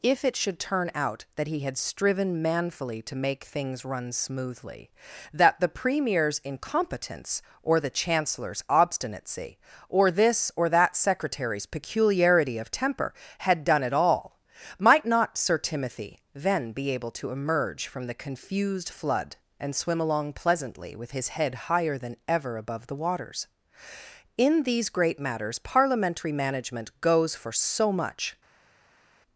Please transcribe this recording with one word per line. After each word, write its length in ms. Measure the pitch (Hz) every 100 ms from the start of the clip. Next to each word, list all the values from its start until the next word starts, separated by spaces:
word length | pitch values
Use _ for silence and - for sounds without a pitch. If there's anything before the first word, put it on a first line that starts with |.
If 220 | 240 262
it 100 | 269
should 240 | - 208 175
turn 300 | - 190 175
out 300 | 147 131 107 -
that 120 | - 151
he 120 | 151
had 180 | 143 139
striven 640 | - - 202 190 190 170
manfully 600 | 160 170 170 - 127 113
to 120 | -
make 280 | 135 139 135
things 420 | - 147 135 127
run 260 | 131 127 123
smoothly; 760 | 117 - 131 127 123 110 57 - _ - - -
that 280 | 151 170 -
the 80 | 175
Premier's 720 | - 254 285 262 185 151 147
incompetence, 1040 | 139 135 - 302 359 - - 80 - - - -
or 180 | 160 160
the 120 | 143
Chancellor's 720 | - - 160 147 - 104 98 -
obstinacy, 920 | 147 175 - 117 104 - - 85 - _ - -
or 200 | 185 190
this 420 | 170 226 233 -
or 140 | - 170
that 260 | 170 175
Secretary's 720 | - 202 180 151 - 123 104 -
peculiarity 920 | 151 - 220 214 190 175 175 135 113
of 140 | 110
temper 420 | - 262 - - - - -
had 240 | - 170
done 200 | 147 151
it 100 | 127
all; 460 | 139 175 135 - _ _ - - -
might 260 | 208 302
not 320 | 233 233 - -
Sir 220 | - 160
Timothy 640 | - 151 127 - 101 - _
then 380 | 139 170 190 117
be 180 | 113 139
able 220 | 127 117
to 180 | - 123
emerge 560 | 135 143 160 110 73
from 220 | - 135 123
the 80 |
confused 760 | 120 143 135 - 196 202 190 -
flood, 460 | - 151 113 73 - _ _
and 160 | 139
swim 260 | 139 - 165
along 320 | 160 151 147
pleasantly 640 | 143 170 175 127 - 87
with 160 | - 120
his 160 | 139 120
head 420 | - 147 123 -
higher 300 | 175 165 139
than 180 | 120 120 -
ever 300 | 165 135 113
above 300 | 110 113 117
the 80 |
waters? 500 | 143 165 180 117 - - _ _ _ - - - - _
In 280 | - 262 320
these 260 | 254 233 220
great 300 | - 170 -
matters 400 | 139 113 107 -
parliamentary 720 | - 262 269 247 185 170 165
management 580 | 147 139 131 117 120 110 _
goes 340 | 165 165 160
for 160 | - 113
so 400 | - - - 214
much! 440 | 185 139 - - - _ _ _ _ _ _ _ _ _